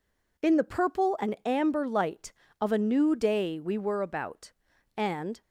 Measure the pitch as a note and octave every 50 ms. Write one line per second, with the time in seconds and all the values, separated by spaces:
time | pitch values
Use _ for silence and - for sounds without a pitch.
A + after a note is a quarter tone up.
0 | _ _ _ _ _ _ _ _ - E4 D#4+ D4+ - - - - F4+ F4+ - -
1 | F#4+ F#4+ G4 - - G#3+ G#3 - _ A#3 B3+ C#4 D4+ D#4 D4 D4+ C#4+ B3+ A3 G#3
2 | F3+ D#3+ - _ - - _ _ _ _ _ _ G#3+ G#3 A3 G#3 G#3 G#3+ A#3+ C#4
3 | D4 D#4 D#4 A#3 A3 G#3+ G#3+ G#3 G3 E3 D#3+ D#3+ D3+ F3 G3+ G#3+ G3 G#3 G3+ G3+
4 | G3 E3+ E3+ D#3 B2+ F2 - _ - - _ _ _ _ _ _ _ _ _ -
5 | G#3+ G3 E3+ D3+ D#3 F#3+ A#3 - _ _